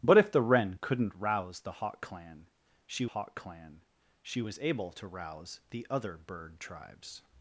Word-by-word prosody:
But 155 - +11
if 210 0 +10
the - - +6
wren 115 -6 +5
couldn't 120 -7 0
rouse 100 -3 -1
the - - -9
Hawk - - -6
Clan 85 -4 -13 0.5
she 125 - -1
Hawk 105 -3 -7
Clan 80 -4 -14 0.5
she 125 - -2
was 105 -3 -6
able 150 - -1
to 100 - -12
rouse 85 -3 -11
the 120 0 -8
other 110 -11 -3
bird 80 0 -13
tribes. - - -13
95 Hz, 170 wpm, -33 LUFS, 85-120 Hz, 0.5 s, But